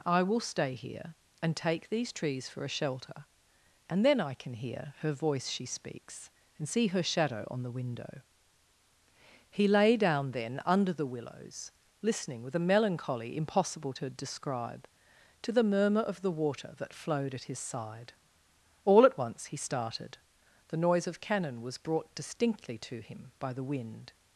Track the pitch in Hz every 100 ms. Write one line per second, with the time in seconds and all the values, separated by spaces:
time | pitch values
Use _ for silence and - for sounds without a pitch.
0 | - 175 185 233 - - 139 127 - -
1 | 170 - _ _ 165 156 170 165 - 220
2 | 240 - 156 131 - - 139 - 151 131
3 | - - - _ _ _ _ _ - 180
4 | 254 269 147 127 143 113 123 - 143 -
5 | 156 139 156 139 - - 127 - - -
6 | - - - _ _ - 151 233 226 185
7 | 160 175 151 110 - 127 123 123 123 120
8 | - 139 _ _ _ _ _ _ _ _
9 | _ _ - - _ - 202 202 208 233
10 | 196 147 139 123 113 135 - 190 190 156
11 | 139 120 113 - - - - _ _ _
12 | 208 226 - 120 127 165 175 202 220 165
13 | - 123 117 - 156 196 170 160 139 131
14 | 135 123 135 - 151 127 117 127 - _
15 | _ - - _ - 226 214 196 202 208
16 | 226 180 196 156 151 131 - 147 - -
17 | - 143 139 127 - 131 - 127 110 110
18 | 120 - _ _ _ _ _ _ - 202
19 | 254 - 117 - - 147 - 139 117 -
20 | - - _ _ _ _ _ 160 170 175
21 | 175 165 - 208 160 117 123 - - 160
22 | - - 143 - 233 208 - 113 - 117
23 | - - 139 _ 135 127 131 139 113 113
24 | 123 _ _